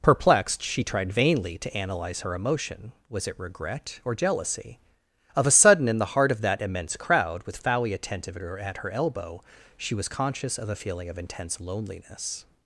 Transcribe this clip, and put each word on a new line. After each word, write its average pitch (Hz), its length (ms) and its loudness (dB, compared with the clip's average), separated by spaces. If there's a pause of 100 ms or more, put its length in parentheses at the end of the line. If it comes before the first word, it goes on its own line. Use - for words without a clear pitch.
Perplexed, - 600 4
she - 200 -2
tried 95 300 -2
vainly 113 460 2
to - 180 -6
analyze 90 440 -4
her 92 120 -4
emotion: 113 580 -4 (160)
was 104 200 -6
it - 120 -8
regret 92 640 -10
or 120 120 -2
jealousy? - 640 -4 (560)
Of 135 100 2
a 139 60 4
sudden, 170 360 10
in 113 120 2
the 104 180 0
heart 139 140 6
of 113 100 -2
that 101 180 2
immense 90 380 -4
crowd, 90 460 0
with - 180 -10
Fowey 123 320 0
attentive 95 420 -8
at 95 420 -8
her - 120 -8
elbow, 95 540 -6 (340)
she - 160 -6
was 98 140 -4
conscious 135 500 -4
of 104 120 -8
a 104 60 -4
feeling 87 320 -8
of 87 120 -8
intense 87 400 -8
loneliness. 92 840 -10 (200)